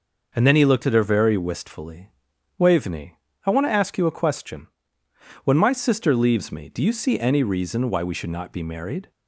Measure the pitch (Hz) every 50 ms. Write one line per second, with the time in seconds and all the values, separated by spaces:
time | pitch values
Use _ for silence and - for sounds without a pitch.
0 | _ _ _ _ _ _ _ 123 120 135 143 156 147 139 131 120 - 143 113 113
1 | 107 98 104 104 110 113 107 98 87 87 85 - - - - - 78 82 80 85
2 | 95 _ _ _ _ _ _ _ _ _ _ - 180 180 175 156 - 95 85 78
3 | 73 85 _ _ _ _ _ _ _ 196 208 269 285 285 220 208 196 - - -
4 | 175 165 - - - 156 135 - - - - 76 - _ _ _ _ _ _ _
5 | _ _ _ _ - - - - _ 139 131 151 190 240 269 - - 262 214 -
6 | - 165 131 120 120 120 120 107 - - - 76 73 - _ - 135 208 233 -
7 | - 262 240 - 117 123 139 147 131 104 95 92 92 85 - 117 127 123 95 87
8 | 87 90 87 - - 85 82 85 90 90 - 90 82 82 82 82 85 92 135 185
9 | 190 _ _ _ _